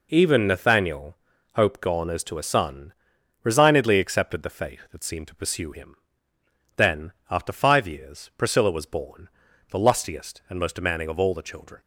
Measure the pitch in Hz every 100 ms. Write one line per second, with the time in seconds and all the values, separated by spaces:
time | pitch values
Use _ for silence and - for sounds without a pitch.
0 | _ 160 180 131 101 92 - 110 90 73
1 | 73 - _ _ _ - 104 - 92 85
2 | 85 85 - 82 - 113 82 67 69 _
3 | _ _ _ _ 120 120 151 147 117 98
4 | 90 - 95 85 - - 73 - - 85
5 | - 82 78 - - - 78 78 - _
6 | _ _ _ _ _ _ _ - 101 76
7 | 80 _ _ 90 - - 139 143 98 71
8 | 67 73 - - 117 - 104 80 - 82
9 | 67 - 87 _ _ _ _ 95 113 -
10 | - 78 - - _ 90 85 - 90 82
11 | 80 80 95 82 - 78 - -